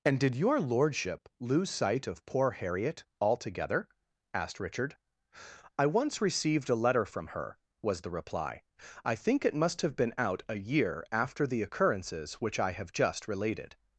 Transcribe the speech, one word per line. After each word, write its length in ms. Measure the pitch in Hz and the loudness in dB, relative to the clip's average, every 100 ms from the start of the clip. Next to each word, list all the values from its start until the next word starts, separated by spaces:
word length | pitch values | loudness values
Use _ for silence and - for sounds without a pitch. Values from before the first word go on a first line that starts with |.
"And 160 | 151 135 | 4 4
did 140 | 135 | 2
your 260 | 120 202 294 | 2 2 2
lordship 680 | 143 117 151 135 92 82 - _ | 2 4 2 2 -4 -6 -10 _
lose 300 | 123 143 190 | 0 0 0
sight 380 | - 117 123 117 | 0 0 0 -2
of 180 | 87 | -8
poor 240 | - 131 135 | -4 2 2
Harriet 540 | 104 95 92 123 170 - _ | 0 -4 -2 -2 -4 -18 _
altogether?" 680 | 104 120 117 85 76 147 - _ _ _ _ | 2 2 -2 -4 -2 -2 -2 _ _ _ _
asked 260 | 98 85 - | -4 -4 -6
Richard. 380 | 90 - 139 - _ _ _ - - - - - | -6 -4 -6 -6 _ _ _ -20 -20 -20 -10 0
"I 80 | |
once 340 | 143 185 294 - | 2 4 0 0
received 500 | 202 - 156 156 135 | 0 2 2 2 2
a 40 | |
letter 300 | 117 117 127 | 2 4 4
from 220 | 101 - 80 | 0 -6 -8
her," 320 | 82 60 - _ _ | -8 -8 -12 _ _
was 180 | 110 87 | -2 -2
the 80 | 90 | -4
reply: 540 | 85 - 87 73 58 _ _ - - | -6 -4 -4 -4 -8 _ _ -20 -6
"I 80 | - | -2
think 300 | 113 - 277 | 0 2 4
it 80 | 247 | 2
must 300 | 147 170 - | 2 0 2
have 120 | 165 | -2
been 200 | 131 117 - | 2 0 2
out 240 | 113 92 - | 0 0 -4
a 80 | 107 | -6
year 480 | 101 147 98 76 - | 0 2 2 -2 -2
after 340 | 110 131 - 143 | -2 -2 0 0
the 160 | 120 | 0
occurrences 760 | 101 - 185 104 - 82 76 - | -2 2 2 2 -4 -8 -8 -4
which 220 | 110 - | -4 0
I 140 | 98 | -2
have 220 | 87 87 | -2 -6
just 340 | - 113 - - | 0 0 0 -6
related. 480 | 98 107 101 - - _ | -2 -2 -4 -10 -18 _